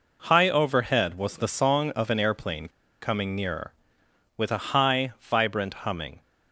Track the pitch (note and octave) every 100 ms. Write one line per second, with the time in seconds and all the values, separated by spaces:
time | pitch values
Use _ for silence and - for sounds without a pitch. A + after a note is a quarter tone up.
0 | _ _ - E3 F#3 D3+ D3+ C3+ A2+ B2+
1 | F2+ F2+ G2 - A2 - C3+ C#3+ D3+ G#2+
2 | A2+ A2 G#2+ G#2 G2+ D#2 D#2 _ _ _
3 | - G#2+ G2 G2 F#2 D#2+ - _ _ _
4 | _ _ _ - G#2+ G#2+ - C#3 C3+ C3
5 | C3 - - A#2 A2 G#2 G2 - - F2
6 | D2 - _ _ _